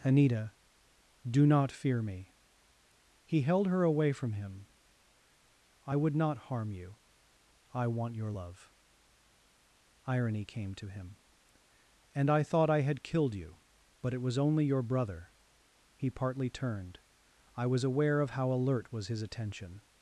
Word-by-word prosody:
"Anita, 130 Hz, -6 st, +5 dB, 0.8 s
do 140 Hz, +4 st, +7 dB
not 145 Hz, -3 st, +6 dB
fear 130 Hz, -5 st, -1 dB
me." 95 Hz, -3 st, -8 dB, 0.9 s
He 160 Hz, -2 st, +1 dB
held 185 Hz, +8 st, +3 dB
her 185 Hz, 0 st, +3 dB
away 155 Hz, -3 st, +4 dB
from 130 Hz, -4 st, -4 dB
him. 100 Hz, -1 st, -10 dB, 1.2 s
"I 140 Hz, -, -2 dB
would 150 Hz, +1 st, +2 dB
not 155 Hz, -7 st, 0 dB
harm 110 Hz, -5 st, -4 dB
you. 95 Hz, +1 st, -13 dB, 0.8 s
I 125 Hz, -1 st, -1 dB
want 115 Hz, 0 st, -3 dB
your 110 Hz, -1 st, -5 dB
love." 90 Hz, -3 st, -11 dB, 1.3 s
Irony 115 Hz, -5 st, -1 dB
came 95 Hz, -4 st, -9 dB
to 105 Hz, -, -12 dB
him. 95 Hz, 0 st, -14 dB, 1.0 s
"And 140 Hz, +1 st, +2 dB
I 150 Hz, 0 st, +5 dB
thought 160 Hz, +1 st, +3 dB
I 150 Hz, -1 st, +5 dB
had 140 Hz, -2 st, -1 dB
killed 150 Hz, -8 st, 0 dB
you! 85 Hz, -5 st, -12 dB, 0.4 s
But 125 Hz, 0 st, -3 dB
it 125 Hz, -, -4 dB
was 125 Hz, +1 st, -1 dB
only 150 Hz, +1 st, +4 dB
your 135 Hz, -2 st, +2 dB
brother." 105 Hz, -8 st, -3 dB, 0.6 s
He 130 Hz, -, -2 dB
partly 130 Hz, 0 st, -3 dB
turned. 100 Hz, -8 st, -7 dB, 0.6 s
I 120 Hz, -, -2 dB
was 130 Hz, +1 st, +2 dB
aware 145 Hz, +2 st, +3 dB
of 145 Hz, -4 st, 0 dB
how 130 Hz, 0 st, 0 dB
alert 130 Hz, -1 st, 0 dB
was 110 Hz, -5 st, -6 dB
his 110 Hz, -2 st, -4 dB
attention. 100 Hz, -2 st, -9 dB
125 Hz, 145 wpm, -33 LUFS, 105-140 Hz, 1.3 s, do